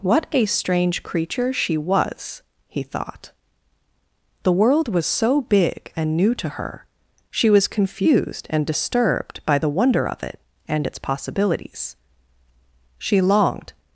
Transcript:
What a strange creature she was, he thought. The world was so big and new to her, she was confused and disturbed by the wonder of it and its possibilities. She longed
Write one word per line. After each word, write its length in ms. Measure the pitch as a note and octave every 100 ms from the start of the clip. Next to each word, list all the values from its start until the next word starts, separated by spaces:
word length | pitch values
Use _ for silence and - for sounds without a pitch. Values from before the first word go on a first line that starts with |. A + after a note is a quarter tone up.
What 240 | F3+ C4+ -
a 140 | C4+
strange 580 | G#3 - - F3+ F3+ F3
creature 500 | - E3+ E3 - B3
she 240 | C4 - D#3
was, 640 | D#3 F#3+ - - - - _ _ _
he 140 | C#3+
thought. 500 | C3+ - - - - _ _ _ _ _ _ _ _ _ _ _
The 80 | F#3
world 400 | F3 A3 D4+ C#4+
was 140 | F3+
so 360 | - - A3+ C#4+
big 520 | - G3+ E3+ - -
and 220 | - D#3 D#3+
new 160 | G3+
to 140 | B3 -
her, 380 | - - - - _ _ _ _
she 220 | - A3
was 160 | G#3 G3
confused 800 | - F#3+ - B3 A3 - - -
and 160 | D#3
disturbed 760 | D3 D3+ - B3 A3 B2+ - -
by 140 | - C#3+
the 100 | D3+
wonder 380 | D3 C4 F#3 G#2
of 160 | -
it 160 | - - _ _ -
and 200 | D#3 D3
its 100 | -
possibilities. 960 | - C3+ - C3+ G3+ D#3 - - - - _ _ _ _ _ _ _ _ _ _
She 240 | - G3
longed 520 | F#3 G#3 D#3+ - - _ _